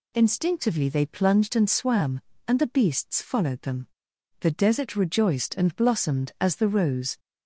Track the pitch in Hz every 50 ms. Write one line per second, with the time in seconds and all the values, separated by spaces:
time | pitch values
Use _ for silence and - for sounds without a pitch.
0 | _ _ _ 233 226 214 - - - 349 359 320 - 220 165 156 139 139 143 151
1 | 147 - - - 190 190 196 208 208 - - 233 214 202 - - - 254 240 208
2 | 156 131 131 131 _ - - - _ - 247 247 302 240 _ 277 233 170 135 -
3 | - _ - - - - - 233 175 143 127 - - 135 127 127 127 _ _ _
4 | _ _ _ _ _ _ _ _ - 170 151 - 190 214 226 277 277 - - 208
5 | 190 165 - 220 220 196 143 127 - - - - 180 180 - - 233 247 233 -
6 | - 156 139 131 131 - - _ 190 185 170 - 226 208 202 208 180 147 127 127
7 | 127 - - _ _ _ _ _ _